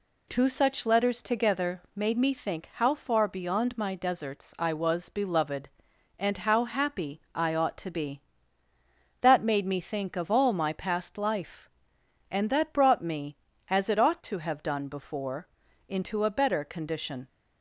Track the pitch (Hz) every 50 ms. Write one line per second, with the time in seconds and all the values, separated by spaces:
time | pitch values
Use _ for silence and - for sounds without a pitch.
0 | _ _ _ _ _ _ - 247 254 269 - - 277 269 - - - 226 226 233
1 | 240 247 233 - - - 247 196 233 214 190 180 180 175 180 180 - _ _ 202
2 | 208 214 233 233 254 277 262 - - 208 170 160 - - - - 233 262 294 -
3 | - - 233 220 214 202 - 190 180 175 185 214 247 247 226 - 214 196 190 180
4 | - 180 180 170 151 135 143 _ - - - - 170 165 160 156 165 165 165 175
5 | - - _ 208 202 185 170 160 151 151 143 139 143 - _ _ _ _ _ _
6 | _ _ _ - 202 202 196 190 185 214 214 226 240 233 233 262 285 294 - -
7 | 160 143 147 - _ _ _ - 170 160 160 160 165 - - - - 185 165 175
8 | 151 143 143 139 _ _ _ _ _ _ _ _ _ _ _ _ _ _ _ _
9 | _ _ _ _ - 254 262 190 185 220 220 202 185 190 190 180 - - - 208
10 | 196 185 - 180 170 170 208 247 277 254 208 175 156 151 156 - - 190 175 180
11 | 185 - _ - 202 214 220 202 160 - - - - _ _ _ _ _ _ _
12 | _ _ _ _ _ _ - 202 208 214 262 294 320 320 _ 285 269 269 247 -
13 | - 165 160 147 143 147 147 _ _ _ _ _ _ - 185 196 190 - 208 202
14 | 233 294 349 - - - 214 175 147 170 151 147 - 160 143 143 143 139 147 143
15 | - - 156 143 135 131 131 151 190 _ _ _ _ _ _ _ _ _ 190 190
16 | 185 - 214 208 208 214 202 277 277 269 196 151 147 _ - 170 156 151 160 147
17 | - - 147 123 131 _ _ _ _ _ _ _